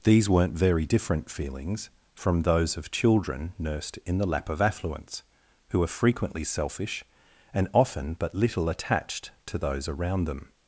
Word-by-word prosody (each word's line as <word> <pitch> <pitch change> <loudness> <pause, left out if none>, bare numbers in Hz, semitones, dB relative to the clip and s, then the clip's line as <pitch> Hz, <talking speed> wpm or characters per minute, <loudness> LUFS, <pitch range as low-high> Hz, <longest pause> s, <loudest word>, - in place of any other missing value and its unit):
These 110 -1 +7
weren't 90 -1 +5
very 85 -2 +3
different 85 -4 0
feelings 70 +11 -6 0.3
from 85 -3 +1
those 85 -1 +3
of - - -9
children 90 - +2
nursed 75 -2 -5
in 90 +1 -1
the 100 0 +1
lap 80 -5 -2
of - - -3
affluence, - - -1 0.5
who 90 - +2
are - - +1
frequently 115 -6 +1
selfish, - - -3 0.5
and 95 -1 +1
often 120 - +3
but 85 - -4
little 95 -6 +1
attached 80 - -2 0.2
to - - -4
those 70 +2 -3
around 90 +3 -1
them. 75 -3 -8
85 Hz, 155 wpm, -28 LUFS, 80-95 Hz, 0.5 s, These